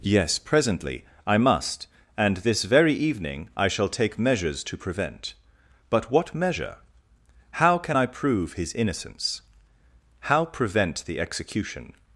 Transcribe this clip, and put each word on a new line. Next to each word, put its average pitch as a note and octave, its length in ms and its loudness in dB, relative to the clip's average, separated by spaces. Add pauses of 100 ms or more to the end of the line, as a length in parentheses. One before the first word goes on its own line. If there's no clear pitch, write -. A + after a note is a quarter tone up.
yes, G2 380 2
presently, F#2+ 640 0 (200)
I G#2 120 4
must.... A#2 500 0 (300)
And G2+ 200 2
this G#2 260 0
very C#3+ 300 4
evening F2 600 -4
I G2 120 2
shall G2 200 0
take G#2+ 320 -2
measures G2 460 0
to - 120 -8
prevent.... E2 560 -8 (560)
But - 220 0
what D3 240 2
measure? D3+ 420 -4 (760)
How F3 260 4
can D#3+ 200 -2
I C3 120 4
prove A#2 480 0
his E2+ 180 -6
innocence?... - 680 -4 (800)
How D#3 240 2
prevent G#2 600 0
the D#2 140 -6
execution? - 760 -6 (240)